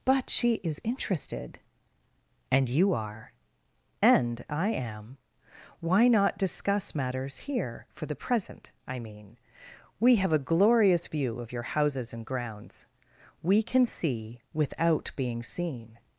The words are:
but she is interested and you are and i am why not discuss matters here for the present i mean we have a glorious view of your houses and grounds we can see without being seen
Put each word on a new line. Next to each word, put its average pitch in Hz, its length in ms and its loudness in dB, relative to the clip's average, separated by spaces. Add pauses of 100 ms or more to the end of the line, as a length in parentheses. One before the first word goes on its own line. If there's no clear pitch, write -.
but 262 260 2
she 240 340 4
is 156 200 -4
interested 156 760 -4 (920)
and 131 160 2
you 160 260 2
are 110 400 -6 (680)
and 127 480 2
i 160 200 -2
am 113 480 -6 (640)
why 190 280 4
not 214 300 2
discuss - 560 0
matters 131 440 -2
here 139 560 -4
for - 120 -8
the 139 100 -6
present - 560 -4 (160)
i 131 120 -6
mean 104 380 -12 (640)
we 240 180 6
have 180 160 2
a 151 60 4
glorious 185 680 4
view 131 320 -2
of 117 120 -8
your 120 120 -4
houses 135 500 0
and 113 120 -8
grounds 110 600 -8 (560)
we 202 200 4
can 254 240 2
see 120 540 -2 (120)
without 156 640 0
being 120 260 -2
seen 117 580 -6 (180)